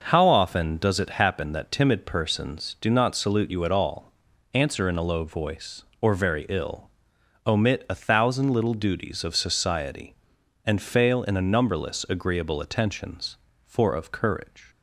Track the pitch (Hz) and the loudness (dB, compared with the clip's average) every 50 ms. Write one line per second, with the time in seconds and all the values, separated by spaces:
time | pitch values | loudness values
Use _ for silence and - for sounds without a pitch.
0 | - - - 170 185 180 151 107 92 - - 90 82 80 80 80 - 98 92 95 | 0 4 4 6 6 8 6 6 4 2 0 -2 -2 -2 -2 0 0 2 2 0
1 | 95 - - - 104 95 - - 76 76 76 76 - _ - - 139 139 117 - | -2 -4 0 2 2 2 2 -2 -8 -6 -6 -8 -6 _ 0 2 2 2 2 0
2 | - - - 85 80 - - - 71 69 76 78 - - - _ - 110 117 127 | -2 -6 -4 -4 -2 -2 -6 -6 -6 -10 -10 -10 -12 -14 -12 _ 0 2 2 2
3 | 123 107 - - - 104 101 104 101 - 85 90 85 82 95 98 90 - - - | 2 0 -2 -2 -2 0 0 0 0 0 -2 -4 -2 0 2 0 0 0 -4 -8
4 | - - _ _ _ _ _ _ _ _ - 123 143 147 - - 98 92 87 85 | -18 -20 _ _ _ _ _ _ _ _ 0 0 0 0 0 -2 -2 0 0 0
5 | 85 87 85 82 80 80 - 82 78 73 80 - - - - - _ _ _ _ | -2 -2 -2 -2 -4 -4 -6 -6 -6 -6 -8 -10 -14 -16 -16 -18 _ _ _ _
6 | - 110 101 87 98 90 78 76 - - 98 92 73 - - - - _ _ _ | 0 0 2 2 0 0 0 -2 -4 -4 -4 -4 -4 -4 -8 -12 -14 _ _ _
7 | _ _ _ _ _ _ _ _ _ 117 110 104 107 123 131 - - - - - | _ _ _ _ _ _ _ _ _ 2 2 4 4 4 2 0 -4 -8 -8 -6
8 | - - 110 107 113 123 127 131 135 139 127 117 110 117 117 104 104 101 90 82 | 0 2 4 4 4 2 2 0 0 2 2 2 2 0 -2 0 0 0 0 -2
9 | - - - - - 85 82 - - 87 - - - 95 87 80 71 67 - - | -6 -10 -8 -6 -6 -4 -2 -2 -2 -2 -2 -2 0 -2 -2 -2 -4 -6 -8 -12
10 | - - - _ _ _ _ _ _ _ _ _ _ 113 107 95 - - - 123 | -16 -16 -20 _ _ _ _ _ _ _ _ _ _ 0 0 0 -2 0 2 4
11 | 120 123 123 127 107 - 98 95 92 92 104 117 127 110 90 78 69 - - - | 4 4 4 0 0 0 0 0 2 2 4 2 2 2 0 -2 -4 -6 -6 -8
12 | - - 95 90 - 92 90 85 82 80 78 73 73 - - - 113 104 - - | -4 -4 -4 -2 0 0 0 0 0 -2 -4 -4 -4 -4 -2 0 0 0 -2 -6
13 | - 92 85 - - - - _ _ _ _ _ _ _ - - 117 92 62 78 | -10 -12 -10 -10 -12 -12 -12 _ _ _ _ _ _ _ 0 2 2 2 2 -2
14 | - - - - - 107 90 - - _ _ - - - _ _ | -6 -8 -6 -2 -2 -2 -2 -2 -8 _ _ -20 -20 -20 _ _